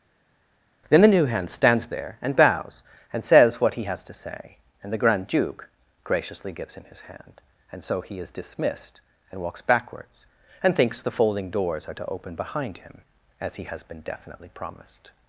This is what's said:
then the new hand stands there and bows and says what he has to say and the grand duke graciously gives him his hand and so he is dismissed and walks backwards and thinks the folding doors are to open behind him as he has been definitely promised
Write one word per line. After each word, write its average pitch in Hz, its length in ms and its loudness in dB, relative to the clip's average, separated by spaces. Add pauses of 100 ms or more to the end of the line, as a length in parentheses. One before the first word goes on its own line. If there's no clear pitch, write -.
(920)
then 156 100 10
the 214 80 10
new 180 160 6
hand 104 240 -2
stands 117 380 4
there - 340 -8
and 139 160 -2
bows 113 460 2 (300)
and 113 120 -4
says 127 360 6
what 113 140 2
he 113 100 -6
has 95 180 -6
to - 100 -16
say - 460 -14 (240)
and 101 100 -8
the 107 60 -4
grand 101 280 2
duke 107 420 -2 (340)
graciously 87 500 -4
gives 82 220 -12
him - 100 -16
his - 160 -20
hand - 400 -20 (320)
and 90 100 -12
so 95 180 -4
he 95 180 -12
is 87 120 -10
dismissed - 680 -8 (300)
and 95 100 -10
walks 87 200 -8
backwards - 680 -2 (360)
and 185 140 2
thinks 120 260 2
the 120 80 -2
folding 101 400 0
doors 87 380 -4
are 87 60 -10
to - 120 -10
open 92 280 -10
behind 110 440 -8
him - 220 -20 (400)
as 92 140 -6
he 92 100 -10
has 82 180 -10
been 82 180 -16
definitely - 480 -12
promised - 600 -16 (180)